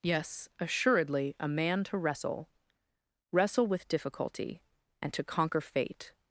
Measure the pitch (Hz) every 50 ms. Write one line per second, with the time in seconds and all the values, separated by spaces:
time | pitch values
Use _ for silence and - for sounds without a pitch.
0 | - 170 165 156 175 - - - - - _ - 165 165 - - - 254 254 180
1 | 156 143 143 139 139 139 - - 156 147 147 156 160 170 180 196 196 - - 196
2 | 165 151 143 - - - - - 160 _ _ _ _ _ _ _ _ _ _ _
3 | _ _ _ _ _ _ - 180 196 208 - 254 240 208 190 175 - _ 165 160
4 | - 139 - - - - - - - - - - _ _ _ _ _ _ _ _
5 | - 147 - - 147 - - - 160 160 - 156 - - _ 135 123 - - _
6 | - - _ _ _ _